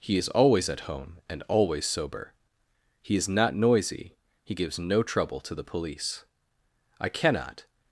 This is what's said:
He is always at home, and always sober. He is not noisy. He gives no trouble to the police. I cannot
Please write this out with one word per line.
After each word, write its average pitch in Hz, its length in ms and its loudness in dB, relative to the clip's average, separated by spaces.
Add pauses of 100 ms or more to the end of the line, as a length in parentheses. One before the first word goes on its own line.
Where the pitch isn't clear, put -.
He 98 160 0
is 90 140 0
always 117 400 6
at - 180 -6
home, 76 300 -8 (100)
and 87 220 -10
always 92 360 2
sober. 71 460 -6 (680)
He 101 160 0
is 90 100 -2
not 101 260 2
noisy. 107 640 0 (300)
He 104 80 -8
gives 87 260 -4
no 98 240 0
trouble 73 380 -2
to - 120 -10
the 73 120 -8
police. - 600 -6 (760)
I - 80 -2
cannot 101 560 0 (260)